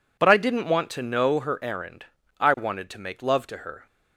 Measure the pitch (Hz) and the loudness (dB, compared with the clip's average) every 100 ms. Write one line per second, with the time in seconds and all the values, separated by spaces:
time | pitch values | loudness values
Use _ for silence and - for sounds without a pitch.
0 | _ _ 180 208 233 240 165 165 - - | _ _ 6 6 4 -2 0 0 0 -8
1 | 120 120 127 151 139 131 120 95 87 - | -4 0 2 0 -2 -6 -6 -6 -8 -16
2 | - _ _ _ 143 131 110 98 92 107 | -20 _ _ _ 2 2 -2 -6 -10 -12
3 | 95 92 123 135 - 98 - 73 - _ | -12 -6 0 0 -2 -14 -14 -16 -20 _
4 | _ | _